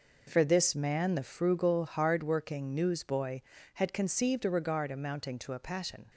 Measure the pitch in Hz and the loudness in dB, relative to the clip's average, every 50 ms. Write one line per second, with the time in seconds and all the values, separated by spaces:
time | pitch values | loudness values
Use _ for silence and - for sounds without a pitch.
0 | _ _ _ - _ - - 170 156 143 170 180 170 - - 147 147 143 147 156 | _ _ _ -20 _ 2 4 4 6 8 6 6 6 4 0 0 0 0 0 0
1 | 175 190 185 143 131 - - - 175 180 180 170 175 175 175 170 165 147 - - | 0 0 0 0 -2 -6 -4 0 2 2 2 4 4 2 2 2 0 -2 -2 0
2 | 156 160 170 170 156 151 160 156 151 - 151 143 139 135 135 151 170 180 175 160 | 2 2 2 2 2 0 0 0 0 -4 -6 -6 -4 -4 -2 0 0 0 0 -2
3 | - - 135 135 135 131 131 127 _ - - - - - _ - 196 180 - - | -4 -2 -2 -2 -2 -4 -6 -8 _ -16 -20 -20 -20 -20 _ -2 -2 -2 0 -2
4 | 196 185 - - 247 254 262 240 - 190 175 175 156 165 156 156 151 135 135 135 | -2 0 0 0 2 0 0 0 0 0 0 0 0 0 -2 -2 -2 -4 -4 -6
5 | 143 143 143 147 - 139 127 120 - - 131 123 - - 175 190 170 - - - | -6 -6 -6 -6 -6 -6 -8 -8 -6 -8 -8 -8 -8 -8 -8 -6 -6 -8 -10 -12
6 | - - - | -18 -20 -20